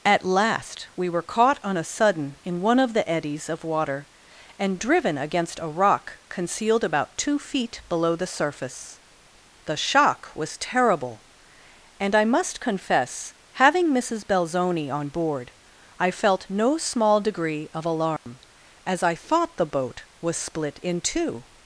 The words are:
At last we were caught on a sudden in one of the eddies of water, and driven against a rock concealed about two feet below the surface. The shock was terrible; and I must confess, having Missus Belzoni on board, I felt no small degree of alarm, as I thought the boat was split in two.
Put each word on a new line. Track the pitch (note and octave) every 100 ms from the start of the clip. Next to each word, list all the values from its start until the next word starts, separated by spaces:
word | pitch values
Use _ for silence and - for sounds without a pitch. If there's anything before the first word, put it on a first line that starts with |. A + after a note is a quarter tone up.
At | G3+ G3+
last | F#3 F#3+ A3 - - - -
we | - F3+
were | E3+
caught | - A#3 B3 C#4+
on | G3+ F#3
a |
sudden | D#3+ - G#3+ E3 C#3+ C#3
in | F#3 F3
one | G3+ B3
of | C4
the | A3 -
eddies | E3 D3+ D3+ -
of | D#3+
water, | D#3+ D#3 D3+ C#3 C#3+ - - - - -
and | G3 F#3
driven | A3 F4 A#3+
against | C#3+ D3+ F3 E3+ -
a | E3
rock | D#3 G3 C#3 - - -
concealed | - F3 - A3 A3
about | G3+ D3+ - -
two | - D4
feet | - C#4 A#3 - -
below | E3+ E3
the | E3+
surface. | F3+ - D3+ - B2+ - - - - - - - - -
The | - D3+
shock | - C#4 C4 - -
was | - D#3+ -
terrible; | - B3+ A#3+ E3+ B2+ A2 - - - - - - - -
and | G3
I | G#3+
must | G#3+ C#4+ F#4 -
confess, | - F#3+ - E3+ B2 - - - -
having | - C4+ F4+ E4+
Missus | B3+ - A3+
Belzoni | - F#3+ E3 F3+ F3+ E3+ C#3+
on | C#3+ C#3+
board, | D#3 D#3+ C#3+ B2 - - - - -
I | F3+
felt | - G#3+ F#3+ -
no | G3 A#3 D#4+
small | - B3 G#3+ G#3
degree | G#3 F3+ D#3+ D3+ D3+
of | D#3+
alarm, | E3 D#3+ D#3+ D#3 A#2+ B2 - - - - -
as | F#3
I | F3
thought | E3+ - D#4+ E4 -
the | D#3+
boat | C#3 B2 - - -
was | E3
split | D#3+ - - D3 -
in | F3+ F3
two. | - E4 D#4+ A#2 - -